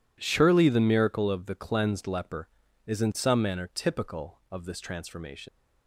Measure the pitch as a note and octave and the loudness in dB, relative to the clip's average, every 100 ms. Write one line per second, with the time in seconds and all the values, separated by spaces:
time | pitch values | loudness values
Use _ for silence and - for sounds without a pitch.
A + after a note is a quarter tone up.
0 | _ _ - - D#3+ F3 E3 A#2 A2+ A2 | _ _ -6 4 6 8 6 6 4 4
1 | A2 - G2+ F#2+ F#2+ G2 - A2 G#2+ G2 | 2 2 -2 -2 -6 -12 -4 0 0 -2
2 | - F2+ - E2 D#2+ _ _ _ - G#2 | -4 -6 -6 -12 -12 _ _ _ -8 -2
3 | A2 - C3+ B2 G#2 F#2 F2+ - F3 D#3+ | -2 0 0 2 0 -2 -8 -4 -4 -4
4 | - E2 D2+ _ _ F#2 F2 F2 - F2 | -8 -10 -12 _ _ -12 -10 -12 -8 -10
5 | E2 F2+ D#2+ C#2 - _ _ _ | -10 -12 -14 -14 -18 _ _ _